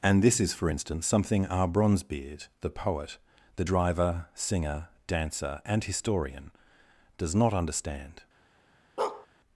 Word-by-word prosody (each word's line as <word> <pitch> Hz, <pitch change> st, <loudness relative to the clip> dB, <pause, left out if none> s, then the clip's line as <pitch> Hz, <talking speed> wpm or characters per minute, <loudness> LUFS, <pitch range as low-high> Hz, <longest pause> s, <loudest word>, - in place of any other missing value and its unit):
And 100 Hz, 0 st, +6 dB
this 120 Hz, 0 st, +8 dB
is, 90 Hz, -4 st, +2 dB
for 85 Hz, -, -1 dB
instance, 75 Hz, +2 st, -3 dB
something 100 Hz, +1 st, +3 dB
our 90 Hz, +1 st, +2 dB
Bronzebeard, 85 Hz, -8 st, +1 dB
the -, -, -4 dB
poet, -, -, -4 dB, 0.4 s
the -, -, -1 dB
driver, 90 Hz, -1 st, +1 dB
singer, 80 Hz, -5 st, -2 dB, 0.2 s
dancer 75 Hz, -4 st, -3 dB
and 105 Hz, +1 st, 0 dB
historian 80 Hz, -, -2 dB, 0.7 s
does 80 Hz, -, -2 dB
not 115 Hz, 0 st, +5 dB
understand. 75 Hz, -3 st, -4 dB
90 Hz, 120 wpm, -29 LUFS, 75-100 Hz, 0.7 s, this